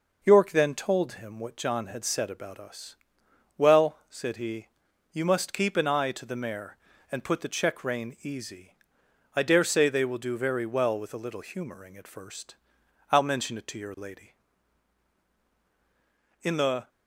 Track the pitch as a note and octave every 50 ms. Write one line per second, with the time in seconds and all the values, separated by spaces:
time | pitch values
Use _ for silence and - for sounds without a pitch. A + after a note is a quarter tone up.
0 | _ _ _ _ _ G3 G3+ G3+ F#3+ - - D#3 D3+ D3 C3+ - - - G3 F#3
1 | E3+ B2+ - - A#2 G#2 G#2+ A2 A2+ A#2+ _ - - C3+ A#2+ A#2 A2 F#2+ G2+ A#2+
2 | - - - - A2+ G2 F#2+ - - G2 F#2+ G2 G2+ G2 - - - - - _
3 | _ _ _ _ _ _ _ _ _ _ _ - D3 D3+ D#3 D#3 D#3+ D3+ - _
4 | _ _ - - - B2 A2+ A#2 A#2+ A2+ A2 A2 G#2+ _ _ _ _ _ _ _
5 | _ _ _ D#3 D#3+ F3 F#3 F3+ - - - - G3 G3+ G3 F3+ D#3 D3 C#3+ D3
6 | C#3 C3 B2 - B2+ A#2 B2+ A#2+ B2 A#2 G#2+ G#2 G#2 G2 - _ _ _ _ _
7 | _ _ - C3 - - E3+ - - C#3+ - - - E3+ - - - C3 B2 A#2+
8 | A2+ A#2 - _ - C#3+ C#3+ C3 A2+ - G2 F2+ F#2 F#2 _ _ _ _ _ _
9 | _ _ _ _ _ _ _ C#3 C3+ - E3 F3 E3+ - - E3+ D3+ D3 C3 C3+
10 | C3+ B2+ B2 A#2+ A#2 B2 B2 A2+ B2+ C3+ C3 B2 A#2 A2+ A#2 C3 B2+ A#2 A2 G#2
11 | G#2 - - A2+ A2+ B2 G#2+ G2 F2+ - - F#3 F3 B2 E2+ F#2 F#2+ F#2+ F#2 G2
12 | G2 - - G#2 F#2+ G2 - - - - - _ _ _ _ _ _ _ _ _
13 | _ _ D3 C#3+ C#3+ C#3+ C#3 B2+ A2+ - A#2+ G#2+ - - - A2 G2+ G2+ G2 F#2+
14 | G2+ G2 F#2+ - - - _ _ _ _ _ _ _ _ _ _ _ _ _ _
15 | _ _ _ _ _ _ _ _ _ _ _ _ _ _ _ _ _ _ _ _
16 | _ _ _ _ _ _ _ _ - E3+ E3+ D3+ C#3+ C3+ B2+ B2 A#2+ _ _ _
17 | _